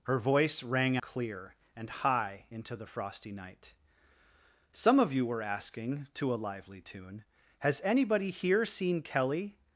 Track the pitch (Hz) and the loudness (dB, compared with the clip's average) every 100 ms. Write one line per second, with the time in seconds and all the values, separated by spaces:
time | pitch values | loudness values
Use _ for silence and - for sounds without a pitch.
0 | - 127 113 143 156 - 123 131 131 127 | 2 2 4 4 4 0 0 2 2 0
1 | - 127 117 98 95 _ _ - 110 - | -2 -4 -4 -6 -12 _ _ -12 -10 -2
2 | 139 127 104 98 - 113 107 113 107 - | 2 2 0 -8 -12 -12 -8 -10 -8 -6
3 | 98 - 110 101 92 92 - _ _ _ | -6 -8 -10 -12 -12 -16 -20 _ _ _
4 | _ _ _ _ _ _ _ - - 269 | _ _ _ _ _ _ _ 2 6 6
5 | 208 135 120 117 107 101 - - 117 147 | 6 2 0 -2 -2 -4 -6 -6 -4 -4
6 | 135 - 135 117 107 98 92 98 - 98 | -6 -4 -2 0 -4 -8 -14 -16 -14 -14
7 | 92 104 - _ _ _ 143 139 185 254 | -14 -14 -16 _ _ _ 0 0 2 2
8 | 240 208 196 - 180 196 233 - 180 175 | 4 2 0 -2 2 4 2 0 0 0
9 | - 139 131 156 202 - _ | 0 0 2 0 -4 -12 _